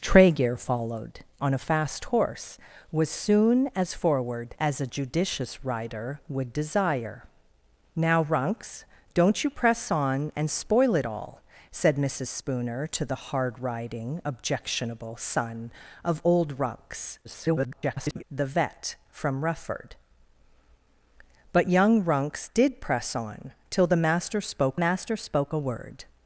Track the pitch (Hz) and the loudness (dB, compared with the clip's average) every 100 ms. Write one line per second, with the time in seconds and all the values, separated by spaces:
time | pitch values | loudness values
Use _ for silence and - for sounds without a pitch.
0 | - 190 190 147 123 123 - 120 117 113 | 10 10 10 6 0 0 -2 -2 -2 -6
1 | 113 - - _ 139 135 - 156 151 - | -10 -16 -20 _ -2 -2 0 -2 -2 -6
2 | - 240 180 - - - - - - 156 | -2 0 0 -4 -16 -18 -20 -20 -6 -2
3 | 160 - - 208 220 247 269 190 180 - | 0 -2 4 4 6 4 2 0 -2 0
4 | 175 139 120 120 120 - 151 135 131 - | 2 2 0 -6 -8 -2 -2 0 -4 -4
5 | 135 160 190 - 127 - 131 117 113 110 | -2 -2 -2 -4 -6 -6 -6 -4 -4 -6
6 | 120 143 - 135 123 147 151 208 185 135 | -8 -10 -6 -6 -4 -4 0 0 2 0
7 | 110 101 - _ _ _ _ _ _ 160 | -4 -10 -18 _ _ _ _ _ _ -2
8 | 165 165 151 151 139 233 - - - - | 2 2 2 0 0 -4 -8 -18 -20 -20
9 | _ - 175 214 285 - 233 233 - 165 | _ 4 4 4 -2 2 2 2 -2 0
10 | 135 135 151 - 151 - - 220 262 180 | 2 0 -2 -2 -4 -4 2 4 4 2
11 | 120 104 - - _ - - - 165 139 | 0 -6 -10 -16 _ -20 -18 0 2 2
12 | 139 - 131 - - 123 120 120 156 - | -2 -2 -8 -6 -4 -4 -4 -6 -6 -4
13 | 139 131 - 135 127 113 123 117 117 113 | -4 -6 -4 -2 -2 -4 -6 -6 -8 -8
14 | 117 165 - 123 - 139 - - 117 113 | -6 -4 -6 -6 -4 -4 -2 -4 -4 -6
15 | 113 117 - - 117 113 117 - - - | -10 -10 -4 -2 -2 -6 -12 -14 -20 -8
16 | 170 160 175 175 156 135 127 - - - | -4 0 2 2 2 -2 -4 -4 -14 -14
17 | - - - - - 160 123 - 143 - | -14 -16 -18 -6 -2 0 -2 -2 -6 -4
18 | - - - 135 135 160 135 - - - | -6 -6 -10 -4 -2 0 -2 -4 -12 -12
19 | _ - 147 135 160 160 - 98 - - | _ -6 -4 -2 -2 -4 -6 -10 -10 -20
20 | _ _ _ _ _ _ _ _ _ _ | _ _ _ _ _ _ _ _ _ _
21 | _ _ - _ _ 175 180 180 202 226 | _ _ -20 _ _ 2 4 6 6 6
22 | 170 143 147 - - - 277 - - 123 | 4 2 0 -6 -2 2 2 2 -2 -2
23 | - 127 110 - 139 - _ - 175 170 | -2 -6 -6 -10 -16 -18 _ 2 4 4
24 | 160 170 - 208 - - 135 151 170 185 | 4 0 0 -4 -6 0 0 2 0 0
25 | - 220 - 147 147 156 139 117 - - | -4 -6 -2 -2 0 -2 -4 -6 -12 -16
26 | - _ | -20 _